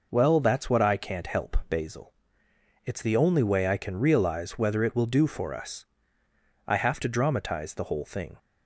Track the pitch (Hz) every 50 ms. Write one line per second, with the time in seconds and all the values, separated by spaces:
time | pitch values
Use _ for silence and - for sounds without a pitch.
0 | _ _ - 120 127 151 165 160 131 110 120 131 - - 123 113 110 104 104 98
1 | - - 98 90 80 - - 95 69 - - - - - 82 82 78 78 - -
2 | - - _ _ _ _ _ _ _ _ _ _ _ _ _ _ _ - - -
3 | - 117 110 113 147 180 180 156 117 101 98 95 95 92 98 98 - 101 92 95
4 | 123 156 156 123 95 85 80 85 87 87 - - 110 104 104 107 113 113 - 120
5 | 120 113 120 135 156 143 - - 95 78 65 58 - - - - - _ _ _
6 | _ _ _ _ _ _ _ _ _ _ _ _ _ - 104 101 - 123 - -
7 | - 120 117 120 127 156 139 104 - - 87 78 78 - - - 92 - 82 76
8 | 71 - - 98 85 - - - _ _ _ _ _